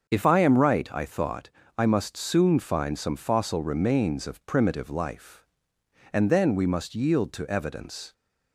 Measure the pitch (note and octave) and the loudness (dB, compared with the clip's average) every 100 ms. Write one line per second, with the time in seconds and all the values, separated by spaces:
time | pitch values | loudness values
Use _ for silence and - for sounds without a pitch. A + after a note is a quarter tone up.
0 | _ G#2 D#3 F3+ E3 B2+ D3 G2 C#2 - | _ 0 4 4 6 6 4 2 -2 -8
1 | D2+ - D#2+ A#1+ - _ _ - A2+ G#2+ | -8 -4 -4 -4 -14 _ _ -2 2 2
2 | - - - E3+ F3+ D#3 - E2 C#2+ D2 | 0 -10 0 2 4 2 2 -2 -2 -4
3 | E2+ C#2+ - A2+ - F2 D#2 D2 G#2 C3+ | -4 -6 0 0 0 -4 -2 0 2 2
4 | G2 C#2 C#2+ - - C#3+ G#2+ D2 C2+ D2+ | 0 -2 -8 -14 -2 2 2 0 -8 -6
5 | D#2+ A1 - - _ _ _ _ _ _ | -6 -8 -20 -20 _ _ _ _ _ _
6 | - G#2 G#2 F3 F3+ F#2+ F#2 F2 - G#2+ | -6 0 2 4 2 2 0 -2 -4 -6
7 | C#3+ D#3+ D#2+ - D2+ G2 D2+ - - - | -2 0 -2 -8 -6 -4 -4 -10 -14 -16
8 | - _ _ _ _ | -18 _ _ _ _